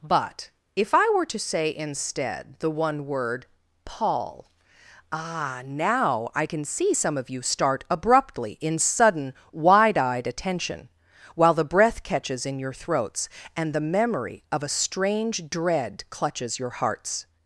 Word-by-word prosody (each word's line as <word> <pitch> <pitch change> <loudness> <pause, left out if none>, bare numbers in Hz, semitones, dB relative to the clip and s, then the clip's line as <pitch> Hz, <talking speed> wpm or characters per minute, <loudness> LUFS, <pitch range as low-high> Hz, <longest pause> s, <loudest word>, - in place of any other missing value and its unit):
But, 155 - 0 0.3
if 205 +9 0
I 400 +8 +7
were 375 -4 +2
to 225 - -5
say 155 -6 -1
instead 145 -2 -5
the 160 - -1
one 155 -2 -2
word, 125 -3 -4 0.4
"Paul" - - -4 0.6
ah, 155 -5 -5
now 155 - +1
I 145 +1 +1
can 155 0 -5
see 370 - +1
some 165 - +1
of 130 -1 -5
you 130 -1 -7
start 135 +1 +1
abruptly 240 +10 +3
in 160 +1 -2
sudden, 155 - +4 0.2
wide 200 +7 +7
eyed 125 -1 0
attention, 175 -1 -5 0.5
while 165 0 +6
the 160 -1 +1
breath 210 +9 +4
catches 130 -2 -3
in 135 0 -5
your 130 0 -6
throats - - -3 0.3
and 160 -2 -3
the 155 - 0
memory 200 +8 -1
of 150 -1 -2
a 145 - -5
strange 200 0 0
dread 165 -3 -2
clutches 125 -7 -4
your 125 -1 -5
hearts. - - -3
155 Hz, 150 wpm, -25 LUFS, 140-195 Hz, 0.6 s, I